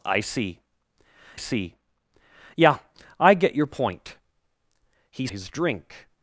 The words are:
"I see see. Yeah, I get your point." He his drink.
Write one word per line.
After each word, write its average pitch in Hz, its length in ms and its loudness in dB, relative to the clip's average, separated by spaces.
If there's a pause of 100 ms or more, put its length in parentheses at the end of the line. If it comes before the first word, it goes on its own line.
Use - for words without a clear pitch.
"I 98 140 0
see 101 420 -6 (720)
see. 95 420 -6 (800)
Yeah, 156 220 6 (400)
I 185 160 6
get 175 200 0
your 147 120 0
point." - 500 -6 (960)
He 135 200 -6
his 92 180 -10
drink. 139 600 -6 (140)